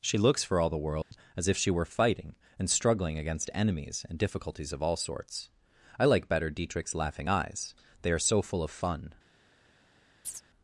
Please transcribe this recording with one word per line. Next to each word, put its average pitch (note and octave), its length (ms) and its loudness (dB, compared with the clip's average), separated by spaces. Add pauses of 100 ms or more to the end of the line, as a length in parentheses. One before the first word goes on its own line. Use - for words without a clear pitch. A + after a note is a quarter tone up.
She - 160 -2
looks A2+ 260 4
for F#2 160 2
all E2 120 4
the D#2+ 60 -2
world D2+ 380 -4 (220)
as F2 100 0
if F#2+ 80 4
she - 140 0
were E2+ 160 2
fighting - 500 0 (220)
and F#2 120 -2
struggling F2 500 2
against D#2 340 -2
enemies E2+ 560 0
and E2 80 -8
difficulties D2+ 560 -2
of C#2 80 -4
all E2 160 2
sorts. - 520 -8 (500)
I B2 60 4
like B2 220 6
better D#2+ 220 2
Dietrich's E2 460 -4
laughing D2+ 340 -2
eyes; - 480 -2 (260)
they E2+ 120 2
are E2 60 2
so G#2+ 220 4
full F2 220 -2
of D2+ 80 -4
fun. E2 420 -4 (1500)